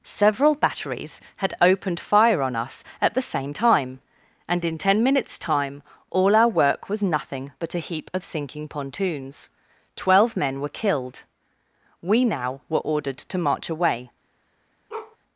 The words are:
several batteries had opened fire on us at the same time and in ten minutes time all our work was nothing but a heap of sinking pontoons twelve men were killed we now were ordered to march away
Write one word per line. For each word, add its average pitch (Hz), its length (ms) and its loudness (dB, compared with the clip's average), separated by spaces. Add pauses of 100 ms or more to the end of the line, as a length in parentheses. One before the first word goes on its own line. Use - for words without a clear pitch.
several 226 520 2
batteries - 640 -4 (160)
had - 240 -4
opened 185 380 2
fire 208 420 4
on 131 140 -2
us 117 280 -6 (160)
at - 140 2
the 262 80 0
same 143 320 -4
time 147 480 2 (480)
and 170 160 0
in 165 140 -2
ten 202 240 2
minutes - 360 0
time 143 440 -2 (280)
all 190 240 4
our 226 140 6
work 156 400 2
was 202 160 -2
nothing 143 540 -4
but - 160 -6
a 175 60 -2
heap 156 340 -8
of 185 100 -4
sinking 151 440 -6
pontoons 139 800 -6 (460)
twelve 202 400 4
men 139 240 -2
were 143 140 -6
killed 131 500 -2 (800)
we 220 220 2
now 135 460 -2
were 160 100 0
ordered 143 380 -2
to - 200 -6
march 156 300 0
away 156 420 -2 (1300)